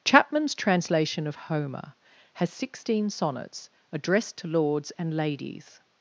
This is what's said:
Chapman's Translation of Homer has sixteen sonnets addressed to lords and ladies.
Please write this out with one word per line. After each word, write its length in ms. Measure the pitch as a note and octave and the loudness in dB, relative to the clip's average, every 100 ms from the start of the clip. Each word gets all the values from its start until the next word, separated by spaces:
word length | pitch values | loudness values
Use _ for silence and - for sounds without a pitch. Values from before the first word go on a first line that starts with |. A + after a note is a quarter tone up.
Chapman's 520 | - C#4 - D4+ D4+ | 8 6 6 0 -2
Translation 720 | - - F3+ - D#3+ D#3 - D3+ | -2 2 2 2 0 2 -2 -6
of 80 | |
Homer 580 | - - D#3 C#3+ B2+ - - _ - _ | -8 -4 -2 -2 -8 -12 -20 _ -20 _
has 180 | - F3 | -4 -4
sixteen 580 | - C4 - - G#3+ G#3 | -2 -8 -6 0 0 0
sonnets 640 | - D#3+ B2+ - - - _ _ | -2 -2 -2 -10 -14 -18 _ _
addressed 460 | D3+ E3 G3 - - | -6 2 2 0 -12
to 100 | F3 | -2
lords 460 | D#3+ D3 D3 C#3+ - | 0 2 0 -4 -6
and 160 | E3 | -4
ladies. 680 | D#3 D#3 C#3 C3+ - - - _ _ | -2 -2 -4 -8 -12 -18 -20 _ _